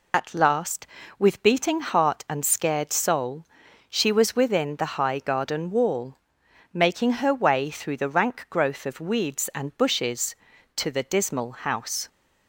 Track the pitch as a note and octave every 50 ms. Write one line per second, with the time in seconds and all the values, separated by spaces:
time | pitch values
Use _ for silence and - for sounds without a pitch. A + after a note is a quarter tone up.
0 | _ _ - F3 - - - E3+ D#3+ D3 D3 D3+ F3 - - - - _ - -
1 | - - - _ G3+ G3 - - - G#3 B3+ C4 - E4 D#4 E4 C#4+ - - F3
2 | D#3+ D3+ - _ - - D#3 D3 C#3+ - - - - D#3+ D3+ D3+ D3 _ - -
3 | - F#3+ E3+ C#3+ B2+ B2 C#3 D#3 E3 _ _ _ - - - _ _ _ - -
4 | - A3 G#3+ G#3+ A3+ - - A#3+ C4 A#3+ G#3 E3+ D3+ C#3+ D3 - E3+ D3+ - -
5 | C#3 C3 C3 C#3 _ - C3+ C3 C3+ - D3+ D#3 E3 F3 G3 A#3 B3 G#3 D3 A#2+
6 | B2 C3 C3+ _ _ _ _ _ _ _ _ - _ _ - F3 E3+ F3 - -
7 | A#3+ A#3+ A#3+ A#3 C4+ C#4 C#4 B3+ G#3+ D#3 C#3 C3 C#3 D3+ - - - - C#3+ C3
8 | C#3+ C#3 C#3+ E3+ G3+ B3 - - - _ - F3 D3+ C#3 C#3 - - C#3 - -
9 | D#3+ F3 A3+ A#3+ F#3+ C#3+ C#3 - - - - - C#3 C#3+ _ - C4 C4+ - -
10 | C3+ A#2+ A#2+ A#2+ - - - _ _ _ _ - _ _ _ - - D#3 C3 C3+
11 | C3 _ - G3 G3 - D3+ B2+ A#2+ A#2+ B2 - - C#3+ B2+ A2 - - - -
12 | - - _ _ _ _ _ _ _